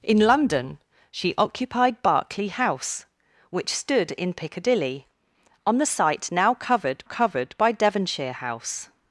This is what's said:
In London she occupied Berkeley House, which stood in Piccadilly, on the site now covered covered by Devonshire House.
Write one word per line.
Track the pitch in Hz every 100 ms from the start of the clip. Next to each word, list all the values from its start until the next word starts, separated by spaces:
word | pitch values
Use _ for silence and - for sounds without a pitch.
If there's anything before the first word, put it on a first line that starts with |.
In | - 214
London | 214 277 262 143 123 73 _ _ _
she | - 180 -
occupied | 214 - 254 240 247 233
Berkeley | 190 147 - - 202
House, | 208 240 131 - - - _ _ _ _
which | 180 -
stood | - - 269 180
in | - 180
Piccadilly, | 175 180 - 208 233 135 135 _ _ _ _ _ _
on | - 240
the |
site | 294 - 160 - -
now | 175 202
covered | 247 - 240 135 135
covered | - - 233 139 127 -
by | 220
Devonshire | 220 208 202 185 - 131
House. | 127 123 117 - - - _ _